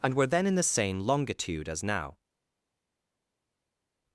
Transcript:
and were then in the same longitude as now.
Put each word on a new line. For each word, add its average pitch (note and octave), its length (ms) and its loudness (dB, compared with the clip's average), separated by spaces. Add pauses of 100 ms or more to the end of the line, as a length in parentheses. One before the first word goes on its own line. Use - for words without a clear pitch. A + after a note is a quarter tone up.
and C3 100 2
were C3+ 140 4
then F3 200 2
in F#3+ 80 2
the F3+ 80 2
same G2 360 0
longitude G2 680 -2
as D#2+ 140 -6
now. F2+ 340 -4 (2000)